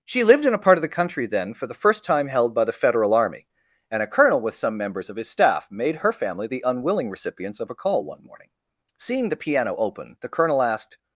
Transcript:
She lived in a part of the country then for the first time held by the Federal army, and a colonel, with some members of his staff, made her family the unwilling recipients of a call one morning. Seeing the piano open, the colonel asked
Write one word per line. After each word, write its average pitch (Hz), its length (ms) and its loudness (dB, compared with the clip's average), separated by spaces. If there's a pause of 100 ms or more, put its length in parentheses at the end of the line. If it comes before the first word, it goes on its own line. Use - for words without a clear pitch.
She 247 180 -2
lived 277 220 6
in 247 80 4
a 208 60 -2
part 185 180 6
of 160 40 -2
the 156 80 -2
country 170 380 -2
then 98 260 -2
for 131 140 -8
the 120 60 -12
first - 300 0
time 147 240 0
held 123 260 0
by 113 100 2
the 110 100 0
Federal 113 400 2
army, 110 340 2 (440)
and 110 100 -2
a 107 60 -2
colonel, 233 340 4
with 110 140 -4
some 113 200 -2
members 101 360 -6
of 98 40 -12
his 113 140 -8
staff, 117 400 2
made 127 280 -4
her 208 140 -2
family 101 360 -6
the 127 180 -6
unwilling 127 460 -2
recipients 95 480 -10
of 113 100 -6
a 123 60 -10
call 185 280 -2
one 71 200 -12
morning. - 260 -20 (480)
Seeing 247 320 -4
the 151 80 -2
piano 127 380 -2
open, 87 460 -6
the 123 80 -12
colonel 156 340 0
asked 113 340 -4 (180)